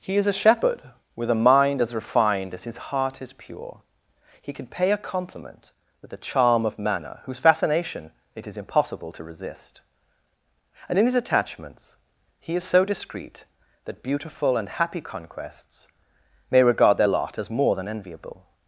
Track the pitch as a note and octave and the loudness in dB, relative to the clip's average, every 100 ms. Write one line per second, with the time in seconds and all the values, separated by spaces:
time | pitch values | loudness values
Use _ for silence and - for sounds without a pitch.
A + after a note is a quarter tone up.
0 | - G3 G3+ G3 G#3+ A#3 G#2+ - - _ | 0 0 0 4 4 6 0 -2 -12 _
1 | _ - A#2 A2+ A#2+ C3+ C#3 C#3 A#2 A#2 | _ -6 0 4 6 6 4 2 -2 -2
2 | - B2 G#2+ G2+ F#2+ F2+ A#2+ - - C#3 | 0 2 4 2 -4 -8 -8 -10 -6 -2
3 | C3+ - C3 - - F2 B1 - _ _ | -2 -6 -14 -14 -14 -12 -12 -14 _ _
4 | _ _ _ _ - - B2+ - F#3 G3+ | _ _ _ _ -12 -10 -12 -2 0 0
5 | - F#3 F3+ F2 C2+ - - _ _ _ | -2 -6 -6 -10 -14 -16 -20 _ _ _
6 | - - - C3+ B2 A#2+ A2 - G#2+ F#2 | -14 -12 -2 4 4 4 2 -2 -2 -2
7 | D2+ - - B2+ D#3+ D#3 E3 D#3 E3+ - | -6 -12 -10 2 4 4 0 0 -4 -10
8 | D#2 _ _ - A2 G2+ G2 D3+ - F2+ | -12 _ _ -12 -10 -10 -2 -2 0 -6
9 | E2 - E2 E2 F#2 D2+ - - _ _ | -10 -10 -14 -10 -10 -10 -18 -20 _ _
10 | _ _ _ _ _ _ _ _ - F3 | _ _ _ _ _ _ _ _ -4 2
11 | A#3+ B3 B3 B2+ - - D2+ - - - | 2 0 0 0 0 -10 -14 -14 -20 -20
12 | _ _ _ _ - F3 - F3+ F#3+ G3+ | _ _ _ _ -4 -2 4 4 4 -4
13 | - F#2+ D2+ - - _ _ _ - - | -6 -10 -12 -16 -20 _ _ _ -12 -10
14 | B2+ C#3+ E3 - C#3 B2 G2+ - C3+ E3+ | -4 -4 -4 -2 0 0 -2 -4 -2 -4
15 | - F#2+ E2 - D2+ - - - - _ | -10 -12 -10 -12 -12 -14 -20 -20 -20 _
16 | _ _ _ _ _ B2+ B2 A#2 A2+ G2+ | _ _ _ _ _ 4 4 6 4 6
17 | G#2 F2 D2+ - G#2 A#2 C3 F#2 F#2+ A2 | 4 2 -2 -6 -6 0 0 0 -4 -8
18 | F#2 E2 - F#2 F2+ _ | -10 -14 -14 -16 _ _